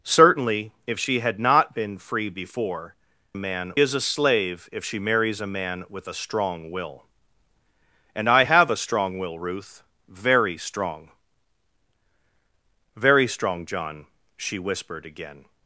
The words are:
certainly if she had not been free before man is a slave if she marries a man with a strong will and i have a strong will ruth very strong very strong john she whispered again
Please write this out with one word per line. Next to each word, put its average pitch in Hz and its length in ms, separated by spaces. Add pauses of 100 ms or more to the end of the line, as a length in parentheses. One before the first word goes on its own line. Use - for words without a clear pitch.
certainly 120 680 (140)
if 113 120
she 127 200
had 117 200
not 131 360
been 104 220
free 107 320
before 90 680 (380)
man 92 460
is 139 140
a 131 80
slave 104 720
if 104 120
she 110 160
marries 110 400
a 107 60
man 92 440
with 95 180
a 87 60
strong 90 560
will 82 340 (1080)
and 107 140
i 127 160
have 151 300
a 107 60
strong 95 420
will 82 200
ruth 90 440 (260)
very 107 480
strong 80 540 (1800)
very 135 320
strong 92 380
john 78 420 (300)
she - 200
whispered 90 480
again 76 400 (220)